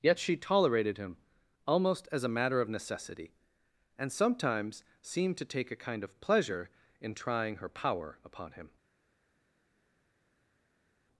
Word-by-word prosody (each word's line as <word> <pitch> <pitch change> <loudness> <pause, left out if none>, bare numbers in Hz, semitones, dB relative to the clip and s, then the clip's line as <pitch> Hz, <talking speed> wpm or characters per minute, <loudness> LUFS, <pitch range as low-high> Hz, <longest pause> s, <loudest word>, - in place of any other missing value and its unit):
Yet 170 +4 +7
she 175 - +2
tolerated 115 - +4
him, 95 -4 -9 0.5
almost 180 +4 +3
as 145 -4 -1
a 120 -2 0
matter 130 +2 +3
of 120 -3 +1
necessity, 110 -2 -7 0.6
and 135 0 -3
sometimes 115 - +1 0.2
seemed 180 0 -1
to - - -5
take 130 -3 -4
a - - -4
kind 115 -2 -6
of 100 - -12
pleasure 195 - +2 0.3
in 110 0 -7
trying 110 -3 -2
her - - -9
power - - -3
upon - - -13
him. - - -16
125 Hz, 135 wpm, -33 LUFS, 110-175 Hz, 0.6 s, Yet